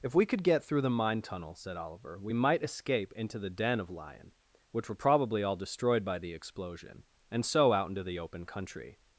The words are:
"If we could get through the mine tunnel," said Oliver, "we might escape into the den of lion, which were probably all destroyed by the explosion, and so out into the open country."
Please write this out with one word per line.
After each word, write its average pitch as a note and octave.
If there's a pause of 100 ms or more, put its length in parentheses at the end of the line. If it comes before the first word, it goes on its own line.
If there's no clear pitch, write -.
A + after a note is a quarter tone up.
"If C3
we G3
could G#3
get E3
through D3
the C3
mine A2
tunnel," F2
said F#2
Oliver, E2
"we G2+
might C3+
escape B2+
into A2
the G2
den A2
of F2
lion, D#2 (400)
which A#2
were G#2
probably B2+
all G2
destroyed A2
by F#2
the E2+
explosion, F2+ (260)
and A#2+
so C#3
out G2
into F#2+
the F2+
open E2+
country." E2+ (180)